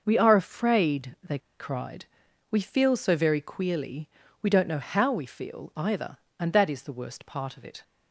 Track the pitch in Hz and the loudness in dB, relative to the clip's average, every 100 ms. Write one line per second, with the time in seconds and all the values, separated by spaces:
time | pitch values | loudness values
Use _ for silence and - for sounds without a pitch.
0 | - 214 226 208 - - 240 226 160 143 | 2 4 6 6 4 -4 2 2 2 0
1 | 127 - - 143 _ _ - 127 127 185 | -6 -16 -8 -8 _ _ -6 -6 -6 -12
2 | - _ _ _ _ 214 185 262 269 254 | -18 _ _ _ _ -4 0 2 2 2
3 | - 165 156 151 - - 185 170 120 139 | 2 2 2 2 -4 -4 -2 -2 -4 -10
4 | 156 _ _ _ 208 190 180 151 - 202 | -12 _ _ _ 2 2 2 -4 -2 0
5 | 262 220 131 - 127 - - - 175 190 | 2 0 -6 -10 -12 -10 -12 -6 -4 -4
6 | - - _ _ 170 202 185 139 - 123 | -6 -12 _ _ 2 2 2 -2 -8 -10
7 | 123 - - 139 135 - - - _ _ | -10 -12 -12 -8 -8 -10 -18 -18 _ _
8 | _ | _